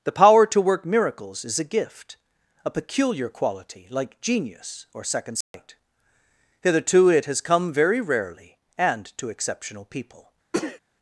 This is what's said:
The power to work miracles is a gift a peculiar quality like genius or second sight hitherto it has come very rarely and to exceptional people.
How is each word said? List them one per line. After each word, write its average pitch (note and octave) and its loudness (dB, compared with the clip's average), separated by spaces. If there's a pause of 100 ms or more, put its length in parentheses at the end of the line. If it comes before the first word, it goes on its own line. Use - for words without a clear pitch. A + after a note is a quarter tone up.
The - -4
power G#3+ 8
to G#3 2
work F#3 0
miracles D#3 -4
is A#2 -6
a D#3+ -4
gift - -6 (460)
a D3+ -4
peculiar F3 -4
quality G2 -6
like C3 -6
genius - -6
or A2 -12
second A#2 -6
sight - -12 (880)
hitherto F3+ 4
it D3+ 4
has C#3 -6
come F3 0
very F3 0
rarely G#2+ -6 (180)
and C3 -2 (100)
to B2+ -10
exceptional G#2 -10
people. - -14 (680)